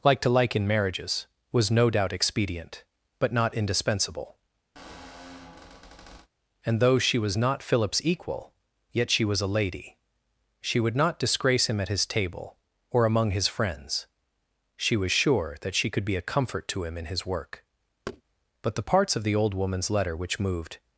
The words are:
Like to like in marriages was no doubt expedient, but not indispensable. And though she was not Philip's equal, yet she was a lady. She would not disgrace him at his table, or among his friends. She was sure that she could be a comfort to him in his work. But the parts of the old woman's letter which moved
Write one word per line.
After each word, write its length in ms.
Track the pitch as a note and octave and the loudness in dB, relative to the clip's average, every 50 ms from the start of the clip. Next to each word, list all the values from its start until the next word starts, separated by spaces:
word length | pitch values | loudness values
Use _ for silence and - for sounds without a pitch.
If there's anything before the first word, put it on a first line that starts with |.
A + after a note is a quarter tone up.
| - | 6
Like 180 | C#3+ C#3 - | 4 4 4
to 80 | - B2+ | 2 4
like 260 | B2 B2+ B2+ A#2 - | 4 4 4 4 2
in 100 | A2+ G2+ | 0 2
marriages 600 | G2+ G#2+ G#2+ G2+ F#2+ F#2 - - - - - - _ _ _ _ _ | 2 2 2 0 0 -4 -6 -6 -6 -6 -6 -8 _ _ _ _ _
was 180 | - B2 A2 G2+ | 0 0 2 4
no 220 | A#2 A2+ A#2+ A#2 | 4 4 4 4
doubt 220 | G#2+ G#2 G2 F2+ F2+ | 4 2 0 0 0
expedient, 720 | F2+ - - - A#2 G#2 F2+ F2 E2+ D#2+ - - - _ _ _ _ _ _ _ _ | -2 -2 -2 0 -2 -2 -2 -4 -8 -10 -12 -16 -18 _ _ _ _ _ _ _ _
but 140 | C#3+ A2 A#2+ | -2 0 2
not 200 | A#2+ A#2 A2+ - | 0 0 0 0
indispensable. 840 | A#2 G#2 G2 F#2+ - - B2+ G#2+ G2 - - E2+ - B1+ - - _ _ _ _ _ _ _ _ - - - - - - - - - - C4+ - - - - - - - - - - - - - - - - - - - _ _ _ _ _ _ _ _ | -2 -2 0 0 0 0 0 0 0 -2 -4 -6 -10 -10 -12 -16 _ _ _ _ _ _ _ _ -20 -20 -18 -18 -18 -18 -18 -18 -18 -18 -18 -18 -18 -18 -20 -20 -20 -20 -20 -20 -20 -20 -20 -20 -20 -20 -20 -20 -20 -20 _ _ _ _ _ _ _ _
And 140 | A#2 A2+ G#2+ | 0 2 4
though 200 | B2 B2+ C3 B2+ | 6 6 6 4
she 200 | - - - B2 | 4 2 0 0
was 180 | G#2+ G#2 F#2 | 0 0 0
not 260 | A2 A#2+ C3 C3+ - - | 0 0 0 0 -2 0
Philip's 380 | - C#3 A#2+ G#2+ G2 - - - | 2 2 2 2 2 0 0 0
equal, 480 | D#3+ F3+ - - - D2 - - - _ _ _ _ _ _ _ _ _ | 0 -2 -2 -4 -8 -8 -8 -8 -14 _ _ _ _ _ _ _ _ _
yet 180 | A2+ A#2+ - | -2 0 0
she 140 | - - A2+ | 2 2 2
was 160 | G#2 G#2 G2 | 2 2 0
a 60 | G#2 | 0
lady. 500 | F#2+ G2 A2 G#2 F#2 E2+ F2+ - - _ _ _ _ _ _ _ _ _ _ _ _ _ _ | 0 0 0 0 0 -2 -8 -14 -18 _ _ _ _ _ _ _ _ _ _ _ _ _ _
She 180 | - - - B2 | -8 -2 0 2
would 160 | A2 A2+ A2 | 2 2 2
not 240 | C3 D3+ E3+ - _ | 2 0 0 0 _
disgrace 500 | - A2+ - - - C3 B2+ B2 - - | -2 -2 0 2 2 2 2 2 2 0
him 120 | A2 G#2 | 0 -2
at 80 | F#2+ F2+ | 0 0
his 180 | G2+ F#2 - | 0 -2 -2
table, 500 | - - A2+ G2 F2 E2 - - - - _ _ _ _ _ _ _ | 0 0 0 0 0 -4 -8 -12 -12 -16 _ _ _ _ _ _ _
or 140 | - B2 A#2 | 2 2 4
among 260 | A2 A2 A2+ A2+ G#2+ | 4 4 4 2 2
his 180 | F#2 G2+ F#2+ - | 2 0 0 -2
friends. 580 | - - A2+ F#2+ D2+ C#2+ C#2+ C#2+ - - - _ _ _ _ _ _ _ _ _ _ _ _ _ _ | 0 0 -2 -2 -2 -6 -8 -6 -6 -8 -8 _ _ _ _ _ _ _ _ _ _ _ _ _ _
She 180 | - - - A#2+ | -6 -2 0 0
was 160 | G#2+ F#2+ F2+ | 2 0 0
sure 460 | - - - D#3 C3+ G#2 D#2+ D2 D2 - | 0 2 4 4 2 2 0 -2 -8 -6
that 140 | - G2 F#2 | -6 -4 -2
she 160 | C#3 - A2+ | -2 -2 0
could 140 | - B2 G2+ | -2 -2 -2
be 100 | G#2+ G2 | 0 -2
a 60 | F2+ | -4
comfort 480 | - - - C#3+ C3 - - F#2 - - | -4 -2 0 0 0 0 -4 -8 -6 -6
to 160 | - G2 F2 | -6 -4 -4
him 120 | E2 E2 | -4 -6
in 100 | E2+ E2 | -8 -8
his 180 | E2 F#2+ F2 - | -6 -8 -6 -4
work. 400 | F#2 F#2 E2 C#2+ _ - - _ _ _ _ _ _ _ _ _ - - _ _ _ _ _ _ _ _ _ | -4 -4 -4 -6 _ -18 -20 _ _ _ _ _ _ _ _ _ -14 -14 _ _ _ _ _ _ _ _ _
But 140 | - A2+ - | -6 -2 -2
the 60 | - | -2
parts 340 | G#2 - - F#3+ G3+ - - | 0 2 2 2 4 2 -2
of 80 | B2 G#2 | -2 0
the 120 | G#2+ G#2 | 2 2
old 180 | G#2 G#2+ A2 F#2+ | 2 2 0 0
woman's 360 | F#2 F#2+ F#2+ F#2+ F#2 F2+ - | -2 -2 -2 -2 -2 -2 0
letter 260 | G#2 G#2 F#2+ F2 E2 | 0 0 0 -2 -4
which 240 | D#2+ F2+ F2+ - - | -6 -4 -6 -4 -2
moved 400 | G2+ F#2+ F2+ E2+ E2 - - - _ _ _ | -2 -2 -2 -2 -6 -10 -16 -18 _ _ _